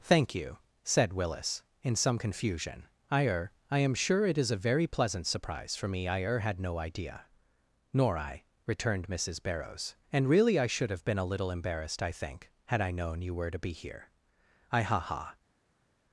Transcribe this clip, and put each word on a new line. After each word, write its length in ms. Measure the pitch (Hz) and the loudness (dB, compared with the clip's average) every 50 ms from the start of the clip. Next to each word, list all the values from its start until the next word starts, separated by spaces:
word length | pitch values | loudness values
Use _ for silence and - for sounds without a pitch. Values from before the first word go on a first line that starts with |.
| - | 6
"Thank 300 | - 175 165 127 - - | 6 6 6 6 2 -2
you," 240 | 92 71 64 - - _ _ _ _ _ | -6 -6 -6 -10 -12 _ _ _ _ _
said 300 | - - 160 123 87 92 | 0 2 2 2 2 2
Willis, 480 | 92 90 85 78 - - - - - _ _ _ _ - | 0 0 0 -2 -4 -4 -6 -6 -6 _ _ _ _ -2
in 120 | 139 113 | -2 0
some 220 | - - 139 120 | 2 2 2 2
confusion. 720 | 110 - 104 92 - - 107 87 80 - - - - - _ _ _ _ _ | 0 -2 -4 -4 -2 -2 -2 -2 -2 -6 -8 -10 -12 -18 _ _ _ _ _
"I 140 | 143 143 143 120 | 0 2 2 2
er 240 | 92 85 85 95 _ _ _ _ | 2 0 -2 -4 _ _ _ _
I 80 | 139 143 | 0 2
am 160 | 139 135 127 | 2 2 2
sure 320 | - - - 180 196 214 | 0 2 2 2 4 4
it 100 | 190 156 | 4 4
is 140 | 147 131 110 | 4 4 2
a 60 | 120 | 0
very 300 | 95 92 117 123 156 170 | 0 2 2 4 4 2
pleasant 400 | 156 - - 127 107 - 92 82 | 0 2 0 0 2 0 -2 -2
surprise 480 | - - - - - 80 - - - - | -2 -4 -4 -4 -6 -8 -8 -6 -8 -6
for 140 | - - 101 | -4 -2 -2
me. 180 | 95 92 90 | 0 0 0
I 140 | 90 92 95 | 0 0 0
er 200 | 92 104 123 117 | 0 0 0 0
had 200 | 101 113 92 90 | 0 -2 -2 -2
no 180 | 92 90 85 82 | -2 -2 -2 -2
idea" 460 | 80 82 - - 87 71 71 - - _ _ _ _ _ _ _ _ _ _ _ _ _ - | -4 -4 -6 -6 -8 -8 -8 -12 -18 _ _ _ _ _ _ _ _ _ _ _ _ _ 2
"Nor 240 | 135 131 113 87 80 | 2 4 4 2 0
I," 260 | 73 69 - - _ _ _ _ _ | -4 -6 -8 -12 _ _ _ _ _
returned 420 | - 107 - - 120 104 92 87 98 | -4 -2 0 2 0 0 0 -2 -2
Missus 320 | 92 87 - - 82 - | -2 -2 -2 -4 -6 -6
Barrows. 560 | _ 95 85 80 71 - - - - - - _ _ _ | _ -4 -4 -4 -6 -8 -10 -10 -10 -10 -10 _ _ _
"And 160 | - 139 135 127 | 0 2 4 6
really 300 | 156 190 226 240 202 151 | 6 6 6 6 4 4
I 80 | 123 | 2
should 240 | 110 - - 135 104 | 2 0 -2 0 -2
have 160 | 98 87 - | -2 -2 0
been 120 | - 107 98 | 0 0 2
a 60 | 92 | 0
little 260 | 90 98 95 95 92 | 0 0 0 0 -2
embarrassed, 520 | 90 87 85 92 82 78 78 80 - - | -2 -2 -2 -2 -2 -2 -4 -6 -4 -4
I 100 | 95 85 | -4 -4
think, 380 | 82 - 90 73 65 - - _ _ _ _ | -4 -6 -8 -8 -8 -14 -18 _ _ _ _
had 160 | - 123 107 | -2 0 0
I 80 | 98 90 | 0 0
known 320 | 87 90 85 82 82 85 | -2 -2 -2 -4 -4 -4
you 120 | 90 90 87 | -4 -4 -4
were 160 | 87 85 85 | -2 -2 -4
to 80 | 85 85 | -4 -4
be 140 | - 92 | -6 -6
here. 380 | 82 - - 76 - - - _ _ _ _ _ _ _ _ _ _ _ _ _ | -6 -6 -10 -12 -12 -12 -16 _ _ _ _ _ _ _ _ _ _ _ _ _
I 120 | - 120 | 0 0
ha! 180 | 107 92 113 90 | 2 2 0 0
ha! 360 | - - - - 80 - - _ _ _ _ _ _ _ _ _ _ _ _ _ _ _ | 0 -2 -6 -6 -6 -10 -14 _ _ _ _ _ _ _ _ _ _ _ _ _ _ _